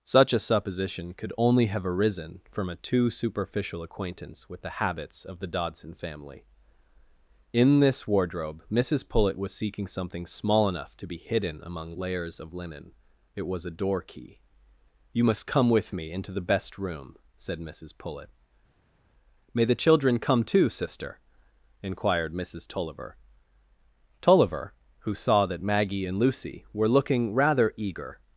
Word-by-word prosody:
Such 135 0 +7
a 115 - +4
supposition 95 -5 -1
could - - -9
only 120 +1 +5
have 100 -2 -4
arisen 90 -2 -1
from 95 -4 -4
a 85 - -8
too 120 +5 +1
superficial 100 -5 -4
acquaintance 90 +2 -9
with - - -13
the - - -9
habits - - -4
of 95 -2 -13
the 95 - -6
Dodson 85 -2 -5
family. 75 -6 -12 1.1
In 130 +5 +7
this 135 -2 +4
wardrobe 85 -6 -1
Missus 130 +5 +1
Pullet 105 -5 +1
was 95 -1 -5
seeking 105 0 -4
something 90 -2 -6
small 105 +3 +2
enough 85 -7 -7
to - - -10
be 85 -1 -8
hidden 90 -4 -3
among 85 -1 -10
layers 90 -2 -5
of 80 +1 -14
linen, 85 -5 -11 0.4
it - - -6
was 90 -1 -5
a 90 - -6
door 95 +2 -2
key. - - -18 0.7
"You 120 0 +3
must 110 -3 +2
come 130 -4 +4
with 110 -3 +3
me 80 -3 -7
into 95 +1 -6
the 100 +1 -4
best 90 - -1
room," 80 -10 -8 0.2
said 85 - -7
Missus 80 -1 -12
Pullet. - - -11 1.2
"May 115 -1 +3
the 125 +2 +4
children 135 -5 +5
come 120 -1 +3
too, - - +4
sister?" - - -6 0.6
inquired 85 -4 -1
Missus 85 -2 -6
Tulliver - - -8 1.1
Tulliver, - - +5 0.3
who 105 - -4
saw 100 0 +4
that 90 -2 -6
Maggie 100 -1 0
and 95 +2 -4
Lucy 130 +3 0
were 110 +1 +2
looking 125 -4 +3
rather 135 -4 +4
eager. 100 -5 -7
95 Hz, 155 wpm, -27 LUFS, 85-115 Hz, 1.2 s, Such